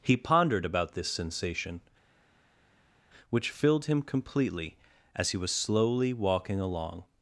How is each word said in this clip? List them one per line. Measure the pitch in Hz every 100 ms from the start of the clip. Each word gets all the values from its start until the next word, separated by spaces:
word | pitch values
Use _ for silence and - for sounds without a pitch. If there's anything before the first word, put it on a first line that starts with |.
He | - 123
pondered | - 165 175 104
about | 85 87 85
this | - 85
sensation, | - 85 - 90 82 87 87 _ _ _ _ _ _ _ _ _ _ _ _ _ - _
which | 117 -
filled | - 147 151
him | 147 147
completely, | 143 135 - 139 123 85 80 - _ _ _
as | - 90
he | 98
was | 90
slowly | - - 107 113 123 127
walking | 120 98 92 - 98
along. | 92 87 80 85 - _